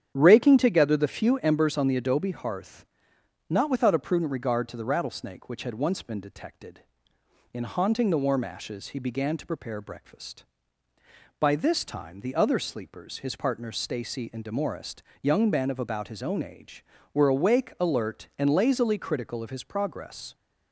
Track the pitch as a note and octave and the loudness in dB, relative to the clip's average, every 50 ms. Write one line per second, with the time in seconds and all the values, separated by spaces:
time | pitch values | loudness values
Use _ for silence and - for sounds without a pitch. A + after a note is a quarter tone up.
0 | _ _ _ C3+ C#3+ F3 G#3 A#3+ - C#4+ C#4 B3+ - A#3+ E3+ E3 D3 C#3+ D3+ D3 | _ _ _ 6 10 10 10 10 10 8 8 8 6 4 4 4 4 4 4 2
1 | D3 C3+ - - A3 A3+ C3+ B2+ - D#3 D#3 D3 D#3 D3+ - D3+ C#3 C3+ C3 B2+ | 2 -2 0 0 2 2 2 2 2 0 2 2 2 0 0 0 0 0 0 0
2 | A#2 C3 B2+ D3+ F3 G3 C#3+ - - A#2+ G2+ F#2 - - - - - _ _ _ | 0 0 0 0 0 -4 -6 -4 -6 -6 -6 -6 -10 -16 -20 -20 -20 _ _ _
3 | _ _ _ _ _ _ _ _ _ _ D3+ G3 C#4+ D4+ C#4 A#3+ B3+ G#3+ F3 D3 | _ _ _ _ _ _ _ _ _ _ 0 0 2 2 0 4 4 4 4 2
4 | - - F#3 E3+ E3+ D3 C#3 B2+ B2 C3 A#2+ A#2+ A#2+ - - A#2 A2 A#2 C#3 E3+ | 0 0 0 0 2 0 -4 -2 0 0 0 0 -2 -4 -6 -8 -4 -2 -2 -2
5 | D#3 B2 - - - G2+ F#2 - - - A#2+ - - B2+ A2 A2 C#3 E3+ G3 - | -2 -4 -8 -8 -10 -10 -12 -12 -10 -12 -10 -8 -8 -8 -4 -2 -2 -2 -2 -4
6 | - - A2+ G#2 F#2 G2+ _ - - E2+ _ _ - F2+ F2+ - _ _ _ _ | -6 -8 -8 -8 -8 -10 _ -14 -16 -16 _ _ -18 -18 -18 -20 _ _ _ _
7 | _ _ _ _ _ _ _ _ _ _ - B2 A#2+ G#2 - F3+ F#3 G#3 A3+ B3 | _ _ _ _ _ _ _ _ _ _ -8 -8 -8 -4 -2 0 0 0 2 2
8 | A#3+ G3+ E3+ D3 C3+ C#3 C#3 C3 A2+ F2+ F2 - - - G#2+ G2 - - - C#3 | 2 2 2 2 2 2 0 0 -2 -4 -10 -14 -12 -12 -12 -12 -12 -10 -10 -6
9 | B2 B2+ A#2 C3+ C3+ C#3+ D#3+ D#3+ - - E3+ - - A#2+ A2 G#2+ G#2 - F2+ E2+ | -6 -4 -4 -2 -2 -2 -4 -6 -6 -8 -8 -8 -6 -10 -10 -8 -10 -12 -14 -14
10 | _ - - _ - - - - _ _ _ _ _ _ _ _ _ _ _ _ | _ -20 -20 _ -16 -16 -16 -18 _ _ _ _ _ _ _ _ _ _ _ _
11 | _ _ - - - _ _ _ D3+ C#3+ D3 D#3 F3 D4 - - - - - F#2 | _ _ -20 -20 -20 _ _ _ 2 2 2 2 2 0 0 0 -4 -8 -10 -10
12 | E2+ D#2+ F2 G2 A2+ B2+ B2+ D#3 F#3+ B3 C#4 E3+ - - - A2+ F#2+ - - F2 | -10 -12 -14 -10 -10 -4 0 2 2 2 2 -2 -2 -6 -10 -12 -12 -12 -16 -18
13 | F2+ - - - - C3+ - - - C#3 A2+ - A#2+ A2+ G#2+ - - - C3 A#2+ | -14 -14 -14 -8 -8 -8 -8 -2 -2 -2 -2 -2 -8 -8 -6 -8 -6 -6 -6 -8
14 | A#2 - - C3+ A#2 - - A2+ G#2+ G#2+ G#2+ C3+ D3+ B2+ F#2+ E2+ F#2+ - - - | -6 -8 -8 -8 -8 -8 -8 -10 -8 -6 -4 -4 -4 -4 -4 -6 -10 -14 -16 -16
15 | _ _ - _ - C#3 D3+ G3 A3+ G#3+ F3+ C3+ C3 C3+ C3 B2+ B2 G#2+ A2+ G#2+ | _ _ -20 _ 0 0 2 2 2 2 0 0 -2 -2 -4 -4 -4 -4 -4 -6
16 | G#2 - A2+ G2 A#2+ D3 G3 F#3+ B2 F2+ F2+ F2+ F#2 - - - _ _ _ - | -6 -8 -10 -8 -6 -4 -4 -4 -6 -8 -12 -18 -20 -20 -20 -20 _ _ _ -20
17 | _ _ _ D3 D3 C#3 C3+ C3+ D#3 G3+ A#3+ C4 B3+ - - _ F3+ F3 D3 B2 | _ _ _ 4 4 4 4 4 4 4 4 2 0 -4 -6 _ -2 0 2 0
18 | A2 A2 A2+ - - _ _ - C#3+ C#3+ C#3+ F3 A3 C4+ C4 - B3 A3+ G#3+ G3+ | 0 -2 -6 -8 -20 _ _ 0 2 4 4 4 4 2 2 2 2 0 0 -2
19 | - - D#3+ B2 A#2 - A#2+ A#2 A2+ G#2 C3+ B2+ - _ - G3+ G3+ F#3 B2+ F2+ | -2 -4 -4 -4 -4 -6 -6 -8 -6 -8 -8 -10 -12 _ -4 -4 -4 -4 -6 -10
20 | D#2+ - - - - - - _ _ _ _ _ _ _ | -14 -12 -14 -16 -16 -16 -18 _ _ _ _ _ _ _